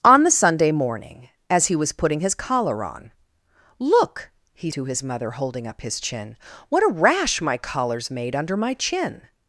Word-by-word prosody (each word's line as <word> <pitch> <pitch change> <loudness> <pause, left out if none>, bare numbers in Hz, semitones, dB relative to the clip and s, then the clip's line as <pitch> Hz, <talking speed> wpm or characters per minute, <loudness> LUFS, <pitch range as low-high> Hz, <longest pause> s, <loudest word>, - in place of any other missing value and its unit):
On 265 +5 +10
the 350 - +4
Sunday 165 - +5
morning, 125 -3 -5 0.2
as 175 -1 +4
he 185 - 0
was 155 -2 0
putting 155 -2 -1
his 195 +1 +1
collar 255 +2 -2
on: - - -12 0.7
"Look," 330 - +1 0.2
he 165 -3 -8
to 135 -2 -6
his 130 0 -3
mother, 120 -3 -6
holding 130 -3 -7
up 110 - -13
his 115 -3 -5
chin, 110 -1 -7 0.3
"what 350 +8 +3
a - - +4
rash 375 - +3
my 150 -6 -1
collar's 120 -3 -4
made 125 +1 -6
under 165 +7 -3
my 235 +5 -1
chin!" 355 +8 -3
150 Hz, 185 wpm, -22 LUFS, -, 0.7 s, On